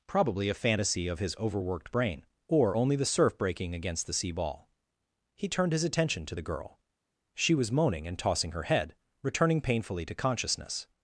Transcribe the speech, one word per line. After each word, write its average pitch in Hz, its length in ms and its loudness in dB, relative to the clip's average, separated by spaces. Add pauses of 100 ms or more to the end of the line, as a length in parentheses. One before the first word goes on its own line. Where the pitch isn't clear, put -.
Probably 101 420 2
a 101 40 0
fantasy 101 540 2
of 85 120 -2
his 95 180 -2
overworked 95 540 -2
brain, 101 340 -2 (220)
or 127 300 4
only 131 220 2
the 139 80 0
surf 143 320 4
breaking 90 380 -2
against 85 320 -4
the 80 60 -6
sea - 180 -2
ball. 82 380 -6 (680)
He 202 140 -4
turned 180 240 0
his 160 120 0
attention 156 420 0
to - 80 -8
the 85 100 -6
girl. - 380 -8 (540)
She - 200 2
was 117 180 2
moaning 110 340 2
and 92 120 -6
tossing 87 320 0
her 80 140 -6
head, 92 300 0 (280)
returning 160 380 2
painfully 107 440 0
to - 100 -8
consciousness. - 720 -4 (160)